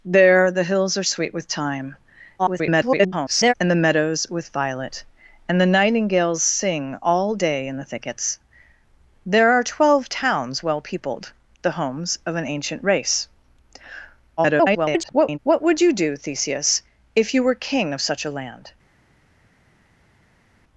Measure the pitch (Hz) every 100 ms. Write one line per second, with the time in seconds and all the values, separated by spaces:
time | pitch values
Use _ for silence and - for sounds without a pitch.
0 | 180 190 185 185 185 180 175 196 190 196
1 | 185 - 160 170 - - 147 139 135 -
2 | _ - - - 185 180 165 160 233 262
3 | 190 185 139 - 233 247 175 170 165 156
4 | 156 160 - 170 160 143 139 131 131 -
5 | - _ - _ - 180 185 190 208 233
6 | 214 185 170 165 - - 202 160 135 -
7 | - 175 202 214 170 143 135 135 - 117
8 | 127 - - - _ _ _ _ _ _
9 | _ _ 185 208 226 247 233 - 302 285
10 | 247 - 262 175 123 135 165 151 - 180
11 | 143 113 - _ _ _ 180 160 139 135
12 | 175 - - 170 160 147 - 156 190 190
13 | - - - _ _ _ _ - - -
14 | - _ _ - 160 151 294 175 160 320
15 | - 262 311 294 269 320 311 320 349 220
16 | 156 143 156 135 - 135 - - _ _
17 | _ 220 220 262 254 254 - 269 170 135
18 | - 147 151 143 127 120 - _ _ _
19 | _ _ _ _ _ _ _ _ _ _
20 | _ _ _ _ _ _ _